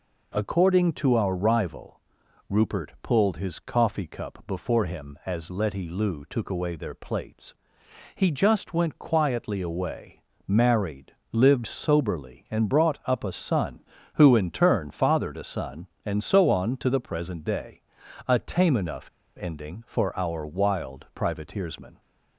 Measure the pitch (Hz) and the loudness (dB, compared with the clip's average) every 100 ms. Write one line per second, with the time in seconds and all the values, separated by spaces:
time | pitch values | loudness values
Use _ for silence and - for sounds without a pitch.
0 | _ _ _ - 104 170 190 180 175 - | _ _ _ -6 -2 2 4 4 2 2
1 | 131 120 98 92 104 117 90 67 53 _ | 2 2 2 2 2 2 0 -6 -16 _
2 | _ _ _ _ _ 101 110 98 73 - | _ _ _ _ _ 0 2 -2 -6 -12
3 | - 120 101 80 92 - - 120 113 - | 0 2 2 0 -6 -6 -4 0 2 0
4 | 85 - 78 - - 95 - 117 92 80 | -8 -8 -10 -10 -8 -8 0 0 0 -6
5 | 71 73 - 87 80 92 107 101 85 87 | -10 -12 -6 -6 -6 -4 -2 -2 -6 -2
6 | 107 76 71 120 - 90 90 82 80 71 | -2 -2 -6 -6 -4 -4 -4 -4 -8 -10
7 | - 107 62 _ - _ _ _ _ - | -6 -6 -6 _ -20 _ _ _ _ -20
8 | - - 185 139 202 220 - 165 170 - | -20 -2 -2 2 2 2 0 -2 -2 -4
9 | - 160 151 120 - 101 87 85 90 58 | -2 0 2 -2 -2 -4 -2 -2 -4 -6
10 | 104 - _ _ - 104 123 117 90 67 | -14 -20 _ _ 0 4 6 4 0 -6
11 | - _ _ 113 135 131 117 - - 151 | -18 _ _ 4 6 4 0 -6 2 2
12 | 117 85 65 76 _ 110 107 139 165 - | 2 -4 -8 -18 _ -2 2 2 2 0
13 | - 131 98 - - 165 87 64 _ - | -4 -2 -2 -6 -2 -2 -2 -8 _ -20
14 | - - 147 120 92 - 180 110 76 - | -12 6 8 8 2 2 2 2 -2 -2
15 | 135 156 90 73 76 110 69 71 - _ | 0 2 -2 -6 -8 -6 -6 -8 -14 _
16 | 107 101 - 196 165 98 98 131 131 127 | -4 -4 2 4 4 2 0 -2 -2 -2
17 | - 82 85 87 82 92 65 - _ _ | -2 -6 -4 -6 -4 -4 -6 -18 _ _
18 | - - - 123 - - 180 117 87 69 | -20 -12 -2 0 0 0 2 2 0 -6
19 | - _ _ - 92 78 76 101 - - | -12 _ _ -10 -8 -6 -10 -12 -6 -2
20 | 98 - 87 82 76 85 101 95 69 69 | -2 -2 -4 -4 -6 0 0 0 -6 -12
21 | - - 92 85 78 104 87 - - - | -18 -4 -4 -4 -6 -6 -6 -8 -16 -20
22 | _ _ _ | _ _ _